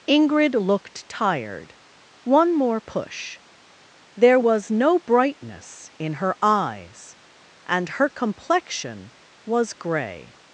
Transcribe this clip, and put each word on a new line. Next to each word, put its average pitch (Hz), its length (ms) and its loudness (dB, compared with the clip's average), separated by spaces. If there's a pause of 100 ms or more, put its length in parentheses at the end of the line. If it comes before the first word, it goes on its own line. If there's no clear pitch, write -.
Ingrid 302 480 4
looked 196 520 -2
tired; 113 680 -4 (480)
one 320 340 4
more 240 240 0
push - 580 -10 (760)
there 247 240 6
was 226 340 2
no 285 280 2
brightness 233 1000 -2
in 156 140 -6
her 185 280 -4
eyes, 143 760 -2 (500)
and 180 240 -4
her 277 200 0
complexion 143 1040 -4 (320)
was 233 280 -2
gray. 101 640 -8 (180)